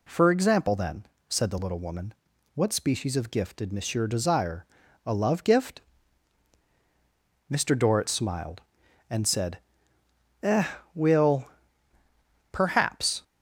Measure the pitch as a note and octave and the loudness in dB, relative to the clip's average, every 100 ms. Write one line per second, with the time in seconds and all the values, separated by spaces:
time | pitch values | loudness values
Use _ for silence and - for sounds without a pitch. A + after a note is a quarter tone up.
0 | - - E3+ F3+ G3 G#3 G2+ G2+ F2 D#2+ | -8 4 4 4 2 2 0 -2 -2 -6
1 | - _ _ - G#2+ F#2 F#2 F2 F2 E2+ | -16 _ _ -2 -2 -2 -4 -6 -6 -8
2 | F#2+ - _ _ _ - G#3 - C#3 C3 | -10 -14 _ _ _ -4 -2 0 -2 -2
3 | C#3 C3 A#2 A#2 F#2+ - G2+ G2+ - A#2+ | -2 -4 -2 -4 -4 -6 -6 -6 -4 -4
4 | A2+ A#2 C#3 D#3+ F2 E2+ - _ _ _ | -2 0 0 0 -2 -8 -14 _ _ _
5 | - G#2 G#2+ E3 - A#3+ B3+ - _ _ | -6 -2 0 0 4 2 2 -18 _ _
6 | _ _ _ _ _ _ _ _ _ _ | _ _ _ _ _ _ _ _ _ _
7 | _ _ _ _ _ C#3+ - C3+ A#2 G#2+ | _ _ _ _ _ -4 0 4 4 4
8 | G#2 - G#2+ F2 D#2 E2+ _ _ _ _ | 0 -4 -4 -4 -8 -14 _ _ _ _
9 | _ A2+ G#2 - F2+ - _ _ _ _ | _ -4 -2 0 -2 -6 _ _ _ _
10 | _ _ _ _ G3+ G#3+ F3 - _ E3 | _ _ _ _ 0 2 0 -6 _ 0
11 | D#3 D#3+ D3+ C#3 B2 _ _ _ _ _ | 4 6 4 2 -4 _ _ _ _ _
12 | _ _ _ _ _ - F#3 A#3 - - | _ _ _ _ _ -2 2 2 0 -2
13 | - - _ _ | -6 -6 _ _